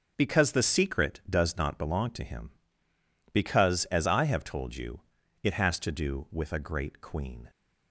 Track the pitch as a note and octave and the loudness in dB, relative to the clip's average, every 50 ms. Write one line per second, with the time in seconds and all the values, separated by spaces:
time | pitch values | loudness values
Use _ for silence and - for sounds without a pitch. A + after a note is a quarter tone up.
0 | _ _ _ - C#3 - - E3 D3+ B2+ - C3 A#2+ - - - G3 F#3+ - - | _ _ _ -2 -2 4 6 4 4 6 4 2 2 4 4 2 2 2 2 0
1 | D#2+ C2 - - _ - F2+ F2 E2+ E2+ - - D#2 C#2+ - _ D#2+ D2+ E2 F#2+ | 0 0 0 -10 _ 0 2 2 2 2 2 0 -2 -2 -2 _ -4 -2 -2 -2
2 | A#2 A#2+ - - - - - A1+ A1+ - _ _ _ _ _ _ _ _ _ _ | -2 -4 -6 -10 -10 -10 -10 -10 -12 -14 _ _ _ _ _ _ _ _ _ _
3 | _ _ _ _ _ _ _ G#2 - - - A#2 G2 F#2 F2+ F2 - - - E2+ | _ _ _ _ _ _ _ 0 0 4 4 4 6 6 4 0 -2 0 0 0
4 | D#2 E2+ F2 A#2 D#3 D3+ A#2+ D2+ - - - C#2+ C2 B1 A#1 B1 A#1+ A#1 A#1 - | 2 2 2 2 2 0 -2 -4 -4 -6 -8 -6 -6 -6 -8 -10 -10 -10 -10 -14
5 | _ _ _ _ _ _ _ _ - G#2 - - G2 F2+ E2+ - - - D2+ D#2 | _ _ _ _ _ _ _ _ -4 -2 0 2 0 0 0 -2 -6 -6 -4 -2
6 | D#2 C#2 C2+ C#2 D2 _ - D#2+ D#2 - E2 D#2 C#2 - D#2 D2 C#2 C#2+ - _ | -2 -2 -4 -6 -8 _ -6 -6 -4 -4 -4 -6 -6 -4 -6 -4 -4 -6 -10 _
7 | - - - D#2 C#2 B1+ A#1+ A1+ A1+ A1+ _ _ _ _ _ _ _ _ | -16 -10 -8 -6 -6 -8 -10 -14 -16 -18 _ _ _ _ _ _ _ _